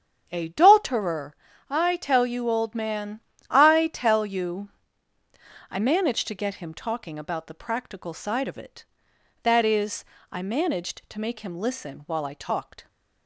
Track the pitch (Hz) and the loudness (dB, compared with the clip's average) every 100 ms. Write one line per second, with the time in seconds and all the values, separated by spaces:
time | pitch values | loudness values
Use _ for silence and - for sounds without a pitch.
0 | _ _ _ 175 165 170 359 427 - 240 | _ _ _ -6 -6 6 8 8 4 -2
1 | 190 160 143 _ _ _ _ 285 349 302 | -2 -4 -6 _ _ _ _ 0 0 -2
2 | - 262 247 240 233 226 226 226 220 214 | 2 2 2 0 0 0 0 -4 -4 -4
3 | 208 214 _ _ _ 262 311 320 320 - | -6 -10 _ _ _ 6 6 6 2 0
4 | 240 220 208 190 175 180 202 _ _ _ | 2 2 2 -4 -4 -6 -10 _ _ _
5 | _ _ _ _ - - - - 226 349 | _ _ _ _ -20 -20 -8 -2 2 2
6 | 359 220 - 202 202 - 165 160 - 233 | 2 0 -6 -4 -4 -4 -10 -6 -6 -6
7 | - 151 151 165 - - - 233 - 190 | -6 -10 -6 -6 -8 -14 -6 -6 -6 -12
8 | 175 160 - 240 254 - - - - _ | -10 -8 -4 -4 -4 -8 -16 -18 -20 _
9 | _ _ _ _ 233 233 220 214 208 - | _ _ _ _ 2 4 4 2 0 -6
10 | - - _ 180 190 247 311 185 180 - | -14 -20 _ -8 -4 -2 0 -2 -4 -12
11 | _ 208 220 240 202 175 220 247 147 139 | _ -8 -6 -6 -8 -4 -4 -4 -12 -14
12 | 147 160 143 147 - 180 - - - _ | -6 -4 -4 -8 -4 -4 -4 -20 -20 _
13 | _ _ | _ _